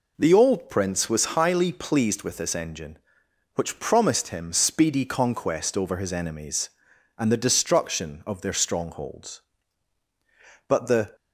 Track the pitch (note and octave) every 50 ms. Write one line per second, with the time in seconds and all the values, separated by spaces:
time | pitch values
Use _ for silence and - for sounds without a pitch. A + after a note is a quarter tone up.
0 | _ _ _ - - D#3+ F3+ G#3 B3 C4+ B3 - - - - G#2+ G2 F#2+ F#2+ -
1 | - - A2+ G#2+ - - - D#3+ D#3+ F3 F3+ F3 F3+ F3+ - - - - D#3 C#3+
2 | A#2+ G#2+ G2 - - F#2 F2 - E2+ F2+ - E2+ E2 D#2+ D#2 D#2 D#2 C#2+ D2 _
3 | _ _ _ _ _ _ _ _ _ _ _ - B2+ - - _ - - B3 A#3
4 | A3+ E3 A2 - - - - E2+ E2+ E2+ E2 - - - - - D#3 D#3+ C3+ C#3
5 | B2+ C3 - - B2+ A#2+ A#2 - - F#2 D#2+ D#2 - - - G2+ F#2+ E2+ F#2 F2
6 | G2 F2+ F2+ F2 E2+ E2 D#2 D2+ D2+ D2 D2 - - - _ _ _ _ _ _
7 | _ _ _ - A#2 G#2+ A#2 A2+ B2 B2+ - - - - F3 E3 - - - -
8 | F2+ D#2 D2 E2 - - G#2 F#2 - G2 - - - - G#2 F2 E2+ E2 - -
9 | C#2+ C2 - - - - - - _ _ _ _ _ _ _ _ _ _ _ _
10 | _ _ _ _ _ _ _ _ - - - _ _ _ C#3 - B2 A#2+ B2 A2+
11 | G#2 - - _ _ _